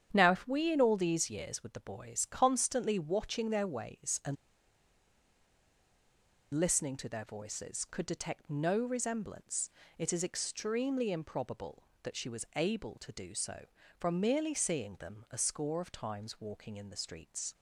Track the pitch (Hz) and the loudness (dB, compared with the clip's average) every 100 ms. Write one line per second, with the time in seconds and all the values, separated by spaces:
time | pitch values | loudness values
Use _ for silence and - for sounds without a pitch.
0 | _ 202 180 185 - 277 330 311 240 208 | _ 8 8 8 0 0 2 6 6 6
1 | 175 165 - 101 - - - - - 98 | 2 2 0 -4 -6 -8 -8 -10 -10 -10
2 | 120 123 - - 262 254 - 254 214 208 | -6 -4 -4 6 6 6 2 2 2 0
3 | 151 196 - - 226 214 202 123 107 - | 2 0 0 -2 0 0 0 -2 -6 -8
4 | 143 - - 139 _ _ _ _ _ _ | -4 -4 -2 -6 _ _ _ _ _ _
5 | _ _ _ _ _ _ _ _ _ _ | _ _ _ _ _ _ _ _ _ _
6 | _ _ _ _ _ 147 175 - 143 135 | _ _ _ _ _ 2 4 4 2 -4
7 | 120 110 - 104 107 - 90 - - - | -6 -6 -6 -8 -6 -8 -6 -8 -6 -4
8 | 175 170 - - - 147 160 208 247 247 | -4 -4 -4 -6 -4 0 2 2 0 0
9 | 233 226 175 87 - - - - - - | 0 -2 -4 -10 -6 -4 -4 -8 -20 -4
10 | 165 170 185 - - - 214 226 269 262 | 0 0 -2 -2 -4 -4 -2 0 2 2
11 | 226 165 160 147 127 110 90 - _ _ | 0 0 -2 -4 -4 -6 -8 -10 _ _
12 | - - 131 117 - 147 175 220 117 - | -6 -6 -6 -6 -4 0 2 0 -4 -10
13 | - - 90 95 - 95 73 _ - - | -12 -10 -8 -6 -6 -8 -14 _ -20 -2
14 | 175 175 208 285 311 285 - 156 101 92 | 0 4 4 4 2 0 0 0 -2 -8
15 | 85 107 - - - - 147 160 175 - | -10 -12 -10 -2 -2 0 -2 0 -4 -6
16 | 110 104 107 - 107 104 - 101 101 92 | -6 -4 -8 -8 -8 -8 -10 -10 -8 -8
17 | - 82 - - - - | -8 -10 -10 -8 -8 -8